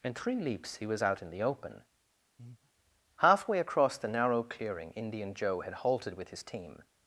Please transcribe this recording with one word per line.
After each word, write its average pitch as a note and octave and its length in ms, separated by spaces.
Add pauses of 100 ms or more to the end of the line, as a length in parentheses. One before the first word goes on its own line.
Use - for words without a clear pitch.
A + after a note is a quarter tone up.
In B2 120
three B3 200
leaps D3 420
he G#2+ 100
was G#2+ 160
out G2 180
in F2+ 80
the F2+ 140
open. - 400 (1300)
Halfway G3 420
across C#3 380
the A#2 100
narrow A#2 340
clearing G2 520
Indian G#2+ 420
Joe F#2+ 260
had F#2 240
halted B2 300
with F2+ 160
his - 140
team. F2 400 (220)